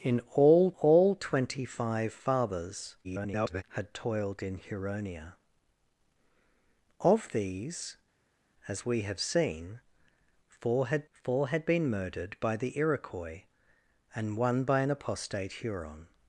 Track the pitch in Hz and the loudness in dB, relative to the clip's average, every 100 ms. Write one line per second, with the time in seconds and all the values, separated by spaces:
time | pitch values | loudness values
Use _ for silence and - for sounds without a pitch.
0 | 135 120 - - 143 165 185 - 151 165 | 2 0 0 6 8 8 6 2 6 8
1 | 190 190 - 139 127 135 123 - 117 110 | 6 2 0 0 0 -4 -8 -4 -2 0
2 | 110 - - 131 117 90 87 92 - - | -2 -2 0 2 2 -2 -6 -10 -14 -14
3 | 92 92 101 101 110 92 - - 98 - | -8 -6 -4 -2 -2 -4 -6 -8 -8 -8
4 | 123 107 101 98 95 92 - 104 98 101 | -4 -2 -4 -4 -8 -8 -8 -6 -4 -4
5 | 101 82 80 - _ _ _ _ _ _ | -6 -8 -14 -20 _ _ _ _ _ _
6 | _ _ _ _ _ _ _ _ _ _ | _ _ _ _ _ _ _ _ _ _
7 | 165 220 - 120 98 92 127 170 - - | 4 4 2 -4 -2 -4 -8 -8 -12 -14
8 | _ _ _ _ _ _ - 101 120 120 | _ _ _ _ _ _ -8 -6 -2 -2
9 | 101 95 - 170 147 78 87 113 _ _ | -2 -4 0 2 2 -2 -10 -14 _ _
10 | _ _ _ _ _ - 120 123 123 147 | _ _ _ _ _ -6 -2 0 2 -2
11 | - _ - 127 139 156 156 170 151 104 | -4 _ -2 0 0 -2 2 2 2 0
12 | 92 85 90 - 113 110 127 143 156 135 | -4 -6 -10 -4 -2 -2 -4 -2 0 -2
13 | - 92 82 85 _ _ _ _ _ _ | -4 -10 -10 -12 _ _ _ _ _ _
14 | _ 117 107 104 123 123 131 135 135 143 | _ -6 -4 0 2 2 2 2 2 -2
15 | - 98 - 101 95 - 117 95 78 76 | -2 -6 -4 -6 -6 -6 -6 -6 -8 -12
16 | 80 _ | -18 _